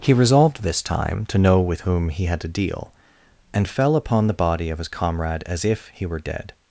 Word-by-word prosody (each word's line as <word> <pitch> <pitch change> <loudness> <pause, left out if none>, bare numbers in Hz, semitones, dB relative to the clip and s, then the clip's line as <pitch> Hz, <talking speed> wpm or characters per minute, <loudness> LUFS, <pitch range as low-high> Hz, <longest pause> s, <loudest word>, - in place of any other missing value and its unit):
He 135 - +5
resolved 135 +4 +5
this 85 - 0
time 100 +4 -3
to - - -2
know 95 -1 +6
with 90 -2 -1
whom 85 -2 -1
he 90 +4 -4
had 85 -2 -2
to - - -7
deal, 90 +3 -5 0.6
and 100 -1 0
fell 140 +3 +2
upon 115 -8 +1
the 110 - +1
body 85 -2 -1
of 80 - -7
his 85 - -6
comrade 80 -2 -4
as 85 -1 -5
if 110 0 -2
he 95 - -7
were 85 -2 -6
dead. 80 - -9
90 Hz, 225 wpm, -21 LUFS, 85-110 Hz, 0.6 s, know